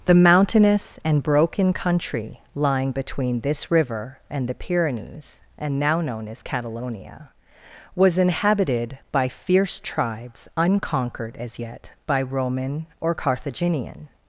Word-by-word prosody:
The 180 - +7
mountainous 200 +4 +6
and 150 -2 +2
broken 165 +6 +3
country 170 -12 -2
lying 135 -2 +1
between 125 -2 -3
this 145 +1 -2
river 130 -6 0
and 135 -4 -3
the 125 - -3
Pyrenees, 155 - -3 0.2
and 145 -2 -3
now 150 +3 +2
known 115 -9 -4
as 110 +1 -10
Catalonia, 120 -3 -7 0.7
was 185 -1 +4
inhabited 180 - +2
by 130 -3 +2
fierce 185 +8 +1
tribes 120 - -5
unconquered 130 - 0
as 120 -1 -8
yet 115 -1 -10
by 135 -3 +2
Roman 130 +3 -3 0.2
or 165 +1 +1
Carthaginian. 145 +2 -3
140 Hz, 120 wpm, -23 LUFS, 125-175 Hz, 0.7 s, The